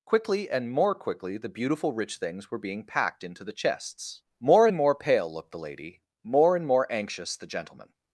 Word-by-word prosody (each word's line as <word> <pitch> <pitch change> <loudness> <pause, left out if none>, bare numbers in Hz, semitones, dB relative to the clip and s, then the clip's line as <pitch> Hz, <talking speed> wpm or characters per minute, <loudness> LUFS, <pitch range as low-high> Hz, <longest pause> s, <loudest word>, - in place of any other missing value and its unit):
Quickly 215 -3 0
and 125 -2 -3
more 195 +9 +3
quickly 100 - -7
the 110 - -10
beautiful 150 +6 -2
rich 110 -4 -5
things 100 +4 -8
were 115 - -5
being 100 0 -8
packed - - -2
into 90 -1 -13
the - - -11
chests. - - -5 0.2
More 215 - +8
and 220 -5 +4
more 145 -1 +3
pale 80 - +1
looked 80 0 -12
the - - -11
lady; 75 -3 -13 0.2
more 160 +6 +5
and 170 -3 -3
more 130 -1 +3
anxious 105 -1 -4
the - - -16
gentleman. - - -10
130 Hz, 200 wpm, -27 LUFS, -, 0.2 s, More